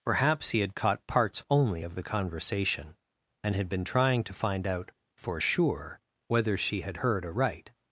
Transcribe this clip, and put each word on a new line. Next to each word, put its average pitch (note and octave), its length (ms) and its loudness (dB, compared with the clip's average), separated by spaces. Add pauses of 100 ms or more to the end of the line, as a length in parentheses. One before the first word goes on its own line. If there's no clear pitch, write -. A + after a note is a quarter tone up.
Perhaps C3+ 440 2
he A2 120 2
had G2+ 120 0
caught - 320 0
parts - 440 2
only G#2+ 360 4
of E2+ 120 -8
the F2+ 80 -4
conversation, F#2 920 -2 (480)
and G#2 120 0
had F#2+ 140 -2
been F#2 160 -2
trying B2+ 400 2
to - 80 -10
find G2 340 -2
out F2+ 240 -4 (260)
"for E2 240 -6
sure" - 640 0 (280)
whether A2 300 2
she G2 240 -2
had F#2+ 160 -8
heard G#2 300 -2
aright. F#2+ 460 -4 (200)